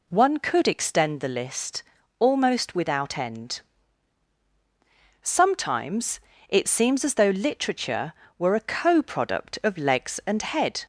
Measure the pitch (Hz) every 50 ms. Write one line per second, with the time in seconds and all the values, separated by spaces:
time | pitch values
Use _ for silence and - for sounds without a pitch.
0 | _ _ 175 196 247 277 302 294 - - - 349 330 220 165 - - - - 175
1 | 156 156 151 139 143 131 127 123 123 131 - - - - - - - _ _ _
2 | _ _ _ _ 226 254 269 269 262 254 254 233 - - - 180 165 160 147 139
3 | 143 - - 147 131 117 113 113 113 123 - - _ _ _ _ _ _ _ _
4 | _ _ _ _ _ _ _ _ _ _ _ _ _ _ _ _ _ _ _ _
5 | _ _ _ _ _ - - - 359 392 381 - - 151 127 117 113 135 190 233
6 | 233 - - - _ _ _ _ - _ - 202 - - - - 226 247 277 262
7 | - 294 - - 208 196 190 190 208 - - _ - - 175 - - - 117 107
8 | 123 160 - _ - _ _ _ 175 180 202 220 _ - - - - 339 349 320
9 | 269 - - 147 120 - 95 - - - - - - 214 190 165 143 139 131 127
10 | - - - - _ - 208 214 - - - 311 233 131 - - -